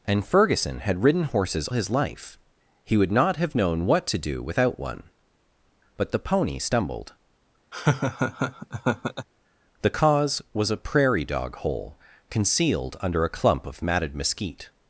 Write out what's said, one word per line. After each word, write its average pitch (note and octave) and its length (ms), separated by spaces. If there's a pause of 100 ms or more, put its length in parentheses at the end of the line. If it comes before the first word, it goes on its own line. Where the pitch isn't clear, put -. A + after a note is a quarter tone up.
And G2+ 200
Ferguson F3 540
had F#2+ 240
ridden D#3+ 220
horses F#2 460
his A#2 180
life; - 500 (460)
he A2 120
would F#2+ 140
not C#3+ 260
have D#3+ 180
known F2 320
what E3+ 200
to F#2+ 120
do C#2 240
without A#2+ 360
one. B1+ 260 (920)
But - 140
the A2 80
pony C#3 400
stumbled. C2+ 560 (2750)
The G#2 80
cause D3 520 (100)
was G#2+ 180
a G#2+ 60
prairie B2+ 480
dog B1+ 320
hole, A1 420 (300)
concealed G2+ 720
under E2+ 240
a E2 100
clump F2+ 320
of - 160
matted E2+ 320
mesquite. - 560 (180)